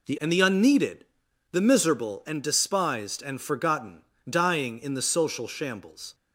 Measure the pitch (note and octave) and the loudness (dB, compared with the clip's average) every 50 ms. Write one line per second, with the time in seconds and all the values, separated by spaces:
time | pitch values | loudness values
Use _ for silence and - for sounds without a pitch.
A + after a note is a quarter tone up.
0 | _ - C3+ - D3+ D#3+ E3+ F3+ F#3+ F#3+ F#3+ F#3+ G#3+ C#4 C#4+ B3+ D3+ G2+ E2+ - | _ -6 -6 -4 0 2 4 4 6 6 6 6 6 6 6 6 2 0 -4 -12
1 | - _ _ _ _ _ _ _ _ _ - F3+ G3 A#3 C4+ G#3 D#3 E3 D3 A2 | -20 _ _ _ _ _ _ _ _ _ -2 2 4 6 4 6 4 2 0 0
2 | A2+ G#2+ G2 - - D#3+ D#3 D3+ B2+ D3+ C#3+ - - - G3 G3 F3+ D#3 C3+ A2+ | -2 -6 -8 -8 -8 -8 -8 -6 -4 -2 0 0 0 0 0 0 0 0 -2 -4
3 | G2+ G2 - - - C#3+ C3+ B2 - - D3 A#2+ - E3 D#3 C#3+ A#2 G2+ E2+ D#2+ | -6 -8 -10 -10 -8 -8 -8 -8 -4 -6 -4 -2 0 -2 -2 -2 -4 -14 -18 -20
4 | _ _ _ _ _ D3 - E3+ F3 F3+ F3 D#3 C3+ A#2+ A2+ A#2 C3+ C#3+ C#3 C3 | _ _ _ _ _ -2 0 0 2 2 0 0 -2 -6 -8 -8 -6 -6 -4 -2
5 | - - - E3+ D#3+ D3 - - A#2 G#2 - - D3+ C3+ A#2 G2 - - - - | -2 0 0 0 0 0 -2 -8 -8 -10 -8 -8 -8 -8 -8 -10 -14 -18 -18 -18
6 | - - - _ _ _ | -18 -18 -18 _ _ _